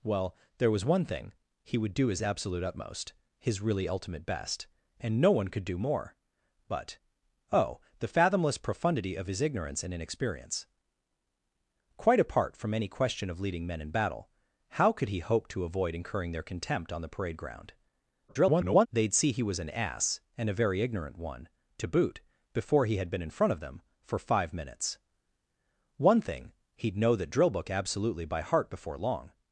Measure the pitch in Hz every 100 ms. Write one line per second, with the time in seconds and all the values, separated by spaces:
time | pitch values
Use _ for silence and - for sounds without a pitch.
0 | 107 101 92 _ _ _ 120 104 110 185
1 | 170 73 55 _ _ _ - 120 107 92
2 | 127 92 104 101 101 90 90 78 - -
3 | - _ _ _ - 101 110 98 87 95
4 | - 80 82 82 - - - _ _ _
5 | 117 110 180 160 95 104 92 90 123 127
6 | - _ _ _ _ _ _ 80 - -
7 | _ _ _ _ _ 165 95 62 _ _
8 | 113 165 180 190 156 - - 101 170 151
9 | 95 90 92 95 151 120 73 69 90 87
10 | 80 - 127 71 60 - - _ _ _
11 | _ _ _ _ _ _ _ _ _ -
12 | - 240 - 135 85 - 107 110 101 -
13 | 127 - 95 85 98 87 87 80 76 110
14 | 101 58 - _ _ _ _ - 196 226
15 | 117 95 - 113 - 98 85 95 90 82
16 | 85 104 87 82 - 87 - 135 82 82
17 | 80 - 90 78 71 55 - _ _ _
18 | _ _ _ - 156 165 92 120 233 117
19 | 110 - 151 117 107 87 78 - 98 58
20 | - - _ - 110 101 110 92 123 110
21 | 73 - 82 62 76 _ _ - 85 165
22 | 139 - _ _ _ - - 151 113 101
23 | 90 90 - - 208 87 71 69 _ _
24 | - 101 - 110 85 90 69 57 - -
25 | _ _ _ _ _ _ _ _ _ -
26 | 147 226 - 69 - _ _ _ 113 95
27 | 113 117 78 123 170 92 - 95 98 101
28 | 113 82 78 82 78 165 104 - - 71
29 | 107 85 - _ _